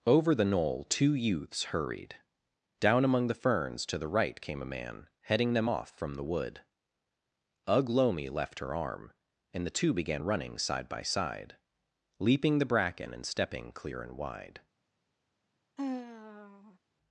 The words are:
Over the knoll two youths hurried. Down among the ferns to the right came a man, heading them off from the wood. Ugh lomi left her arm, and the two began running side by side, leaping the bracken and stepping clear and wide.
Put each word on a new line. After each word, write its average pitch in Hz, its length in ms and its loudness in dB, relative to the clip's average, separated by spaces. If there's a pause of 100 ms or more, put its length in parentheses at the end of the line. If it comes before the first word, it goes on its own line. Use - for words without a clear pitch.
Over 156 260 6
the 107 120 4
knoll 78 440 0
two 143 240 4
youths 107 520 -2
hurried. 62 500 -4 (640)
Down 120 260 6
among 127 220 4
the 117 80 0
ferns 73 500 0
to 82 140 -4
the 78 80 -4
right 87 340 0
came 71 180 -6
a 65 140 -6
man, 60 340 -10 (140)
heading 120 320 2
them 113 160 2
off 95 220 -2
from 71 260 -6
the 69 80 -6
wood. 71 380 -4 (1040)
Ugh 120 220 4
lomi 113 400 2
left 71 300 -4
her 67 140 -4
arm, 57 380 -6 (420)
and 87 140 -2
the 82 40 -2
two 160 220 2
began 76 300 -2
running 76 380 -2
side 65 280 -4
by 57 140 -8
side, 57 540 -4 (640)
leaping 143 400 4
the 143 60 2
bracken 92 460 0
and 60 140 -12
stepping 62 460 -4
clear 62 320 -8
and 62 120 -12
wide. 57 460 -10 (2500)